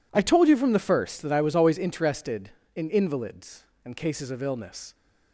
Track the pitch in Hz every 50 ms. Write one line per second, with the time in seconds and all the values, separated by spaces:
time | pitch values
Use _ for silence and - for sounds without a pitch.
0 | _ _ - 214 196 - 320 339 349 302 302 233 269 262 220 190 - - 185 131
1 | 95 - - - - 147 147 147 151 151 160 170 165 165 156 180 190 170 - -
2 | 165 151 131 - - - 117 104 98 98 - _ _ _ _ 175 160 160 175 208
3 | 196 170 143 131 113 95 90 92 - - - - _ _ _ _ _ 123 123 -
4 | 160 165 143 - 147 123 131 117 139 139 135 120 104 90 - - - - _ _
5 | _ _ _ _ _ _